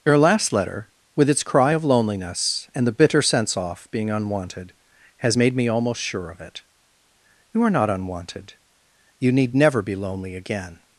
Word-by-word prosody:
Your 145 -1 +6
last 175 +8 +4
letter, 100 0 -3 0.2
with 145 -1 +4
its 150 - +3
cry 135 +5 +3
of 160 0 0
loneliness, 105 - 0
and 120 - 0
the 120 - +1
bitter 150 +5 +5
sense 115 -5 +1
off 90 -1 -8
being 110 -2 -4
unwanted, 95 -4 -6 0.5
has 120 0 +1
made 120 +1 +3
me 125 -2 0
almost 115 +1 -1
sure - - -5
of - - -17
it. - - -15 0.9
"You 230 - +1
are 230 - +3
not 105 - +2
unwanted 95 0 -8 0.6
you 125 -1 +2
need 130 -1 +1
never 140 -5 +5
be 100 0 -6
lonely 95 -1 -8
again. 95 -3 -9
110 Hz, 175 wpm, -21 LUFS, 95-130 Hz, 0.9 s, Your